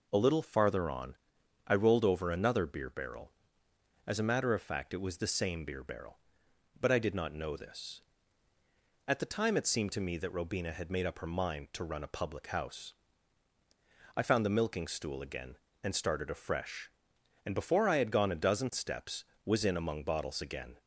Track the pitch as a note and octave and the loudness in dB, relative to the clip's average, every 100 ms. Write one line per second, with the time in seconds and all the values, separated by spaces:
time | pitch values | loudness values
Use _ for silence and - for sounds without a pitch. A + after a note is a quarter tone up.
0 | _ G#2 B2 D#3+ - A2 G#2 F#2+ E2 B1+ | _ 4 6 4 0 4 4 4 0 -4
1 | B1+ - _ _ _ _ - G2+ A2+ A#2 | -8 -12 _ _ _ _ 2 6 8 8
2 | G#2+ F2+ F2 F2 A2 A#2 D#2+ D2+ C2 C2+ | 6 4 2 2 2 2 0 -2 -6 -6
3 | B1+ A#1 A#1 _ _ _ _ _ _ _ | -8 -10 -14 _ _ _ _ _ _ _
4 | - G#2 A2 B2 B2+ G#2 - C#2+ - F#2 | -6 -2 0 0 2 0 -2 -6 -4 -4
5 | F#2+ F2 G#2+ - G2 E2+ D2 C2+ C2 A#1 | -4 -4 -4 0 -2 -2 -6 -8 -10 -10
6 | A1 - _ _ _ _ _ - B2+ B2 | -12 -18 _ _ _ _ _ -2 2 2
7 | A2 G2 D#2+ D2+ D#2 C#2+ - - - - | 2 -2 -4 -4 -6 -6 -10 -14 -14 -14
8 | _ _ _ _ _ _ _ _ _ _ | _ _ _ _ _ _ _ _ _ _
9 | - C#3 - - A3 F#3+ - A#2 G2+ G#2+ | -4 -2 -2 0 2 2 2 0 0 -2
10 | F#2 E2+ F2 F2 E2 F#2+ E2+ D#2+ E2 F#2 | -2 -4 -4 -4 -2 -4 -4 -6 -4 0
11 | F2+ - E2+ F2 F2+ D2 C#2+ - E2 D2+ | -2 -4 -4 -2 -2 -2 -10 -8 -6 -6
12 | D2 - E2 C#2+ - F2+ C2 - - _ | -8 -6 -6 -6 -6 -4 -4 -10 -16 _
13 | _ _ _ _ _ _ _ _ _ _ | _ _ _ _ _ _ _ _ _ _
14 | - - B2 B2 G#2 G#2+ A2+ F2+ D#2+ - | -6 -4 2 4 6 4 2 -2 -6 -6
15 | D#2 C2+ C#2 B1+ B1+ B1+ _ _ G2+ - | -6 -6 -6 -8 -10 -16 _ _ -4 -2
16 | - D2+ D2 - - C#2+ - - - _ | -2 -2 -4 -6 -2 -4 -4 -12 -14 _
17 | _ _ _ _ - G2 - F3+ A3 D#3 | _ _ _ _ -4 -4 2 4 4 2
18 | A2+ G#2+ G2+ E2 F#2+ G2+ C3 - - B1+ | 4 4 4 4 2 2 0 -4 -6 -6
19 | - - - _ - G#2+ G2+ F2 E2 D2+ | -8 -12 -12 _ 0 2 2 0 -2 -4
20 | D2+ D#2 C2+ - D2+ C#2+ B1 A#1 | -2 -2 -2 -6 -8 -8 -10 -16